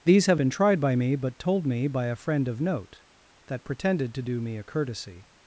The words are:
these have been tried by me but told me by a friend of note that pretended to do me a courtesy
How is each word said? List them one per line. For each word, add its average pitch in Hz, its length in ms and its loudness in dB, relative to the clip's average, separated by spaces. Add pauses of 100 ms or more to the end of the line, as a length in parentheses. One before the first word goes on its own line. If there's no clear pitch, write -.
these 190 220 6
have 175 140 4
been 135 140 2
tried 196 300 2
by 135 160 2
me 123 180 2
but 131 240 -4
told 180 280 -2
me 123 200 0
by 131 200 -2
a 120 100 -4
friend 143 320 -2
of 117 120 -6
note 151 420 -4 (440)
that - 180 -8
pretended 143 500 -2
to 131 80 -6
do 120 180 -4
me 117 180 -6
a 104 60 -10
courtesy 107 640 -6 (200)